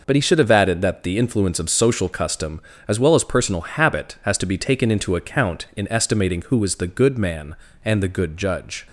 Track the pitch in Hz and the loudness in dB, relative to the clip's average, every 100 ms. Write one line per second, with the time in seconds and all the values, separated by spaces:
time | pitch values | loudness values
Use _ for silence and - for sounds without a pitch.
0 | - 143 139 165 113 107 95 85 92 - | 2 0 4 4 6 6 6 2 -2 -2
1 | 90 98 127 110 95 85 82 - 113 117 | -4 0 0 2 0 -2 -4 2 2 2
2 | 90 - 80 - 78 78 - - - 104 | -4 -2 -6 -4 -6 -8 -16 -16 -6 2
3 | 139 156 - 123 - 90 - - 156 76 | 4 4 2 -2 0 -4 -6 -2 0 0
4 | - - - 98 92 92 - 131 117 104 | -8 -6 -4 -2 -2 -2 -2 0 2 0
5 | - 85 - - 104 82 - - 98 113 | 0 -4 -2 -2 -2 -4 -12 -10 -4 -2
6 | - 110 92 87 - 123 98 - 90 - | 0 2 2 0 0 0 0 -2 -6 2
7 | 135 123 92 80 73 76 - - 110 107 | 2 2 -4 -4 -12 -18 -20 -8 -2 0
8 | 95 95 85 82 98 82 - - - | 0 -2 -4 -2 -4 -4 -8 -14 -14